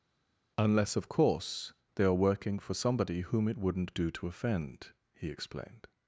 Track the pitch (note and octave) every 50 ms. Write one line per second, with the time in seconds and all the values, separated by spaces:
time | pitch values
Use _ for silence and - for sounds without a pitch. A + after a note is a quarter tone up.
0 | _ _ _ _ _ _ _ _ _ _ _ - G#2+ G#2+ G#2+ G#2+ G#2 - - G#2
1 | - _ - - D#3 A#2+ D#2+ D#2 - - - - - - _ _ _ _ _ -
2 | G2 F#2+ F#2 F2+ G2 G2 G2 - - A2 G2+ G2 - - F#2 - - B2 B2+ A#2
3 | G2 F2+ F2 F2 F2+ - - A2 G#2+ G#2+ A2+ - F#2+ F#2 F2 F#2 F2+ E2 _ -
4 | E2+ E2 - - - F2 F2 - - A#2+ A2 F2 D2+ C2+ A#1+ - - - _ _
5 | _ _ _ _ - D#2 C#2+ - - - - C#2+ - - - - - _ _ _
6 | _